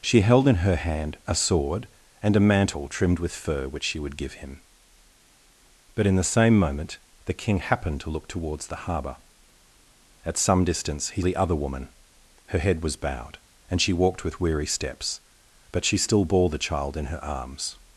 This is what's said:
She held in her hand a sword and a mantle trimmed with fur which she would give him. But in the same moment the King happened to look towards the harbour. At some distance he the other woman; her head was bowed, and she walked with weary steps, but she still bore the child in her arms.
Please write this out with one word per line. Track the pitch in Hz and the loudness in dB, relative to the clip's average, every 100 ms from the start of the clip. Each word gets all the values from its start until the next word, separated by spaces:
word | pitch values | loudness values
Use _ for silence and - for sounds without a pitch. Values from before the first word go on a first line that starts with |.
She | - 117 | 4 4
held | 101 123 135 | 6 6 6
in | |
her | 95 95 | 4 2
hand | 82 85 78 76 - - | 0 0 -4 -4 -8 -4
a | |
sword | - - 87 71 92 123 _ _ _ | -2 2 2 0 -4 -6 _ _ _
and | 104 | 2
a | 104 101 | 6 6
mantle | 101 98 76 71 | 6 2 -2 -8
trimmed | - 90 85 | 0 2 2
with | 85 | -2
fur | - - 71 67 | -4 -4 -4 -4
which | 73 | -6
she | - 78 | -6 -6
would | 71 67 | -8 -8
give | 67 | -10
him. | - 67 67 _ _ _ _ _ _ _ _ _ _ _ _ _ | -10 -16 -16 _ _ _ _ _ _ _ _ _ _ _ _ _
But | - 101 | 0 2
in | |
the | 95 | 2
same | 90 120 113 110 | 2 4 6 6
moment | 82 71 85 - _ _ | 4 -2 -8 -14 _ _
the | - | -8
King | 90 - 98 | -4 0 -2
happened | - 123 90 71 | 0 -2 0 -6
to | - | -6
look | 78 - | -8 -8
towards | 87 80 76 - | -8 -6 -6 -8
the | - - | -10 -6
harbour. | 82 69 64 _ _ _ _ _ _ _ _ _ _ | -6 -6 -12 _ _ _ _ _ _ _ _ _ _
At | 82 - | -6 -2
some | - 92 | 2 4
distance | 87 82 - 73 - | 2 0 -4 -6 -6
he | - | -2
the | 90 | -2
other | 85 90 | 0 0
woman; | 80 71 65 65 _ _ _ _ _ - | 0 -2 -6 -10 _ _ _ _ _ -4
her | - | 0
head | 98 82 | 0 0
was | 80 69 | -2 -4
bowed, | 71 64 58 - _ _ - | -6 -8 -12 -18 _ _ -4
and | 92 | -2
she | - | 0
walked | 87 92 92 | 2 2 0
with | 85 - | -8 -2
weary | 87 78 76 | 0 0 -2
steps, | - 67 - - - _ _ _ _ _ | -4 -6 -8 -10 -10 _ _ _ _ _
but | 90 | -4
she | - 98 | 0 -2
still | - 107 | 2 2
bore | 85 95 90 | 4 4 4
the | 76 | 0
child | - 73 71 | -4 -4 -4
in | 76 | -6
her | 69 76 | -6 -8
arms. | 73 67 64 67 - - _ | -6 -8 -8 -10 -12 -12 _